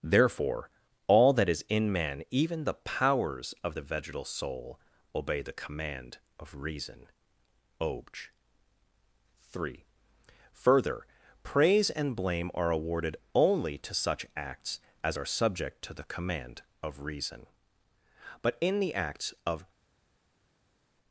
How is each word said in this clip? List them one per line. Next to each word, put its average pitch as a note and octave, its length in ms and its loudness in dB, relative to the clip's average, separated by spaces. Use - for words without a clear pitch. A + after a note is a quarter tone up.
Therefore D#2+ 640 2
all A#2+ 260 8
that G#2+ 160 4
is E2 180 0
in G#2+ 240 2
man, D#2 400 -2
even D#3+ 320 0
the G#2 120 -2
powers G#2 760 -2
of E2 120 -4
the D#2+ 80 -6
vegetal C#2+ 440 -6
soul, B1+ 540 -8
obey D2 260 -2
the C#2 120 -10
command D2 680 -8
of D2 160 -14
reason. C#2+ 520 -8
Obj. - 500 -6
Three: - 440 -8
Further, G#2+ 540 4
praise F#3+ 460 4
and D3 260 -2
blame F2+ 380 0
are E2+ 160 2
awarded E2 480 0
only C#3+ 440 4
to - 160 -10
such - 320 -2
acts C#2 420 -8
as D#2+ 140 0
are C#2+ 100 -4
subject F#2 580 -2
to - 100 -12
the D2 120 -12
command D#2 580 -6
of D2 200 -8
reason. C#2+ 440 -8
But - 200 0
in F#3+ 180 0
the F#3+ 140 -2
acts D#2 400 -4
of E2+ 200 -4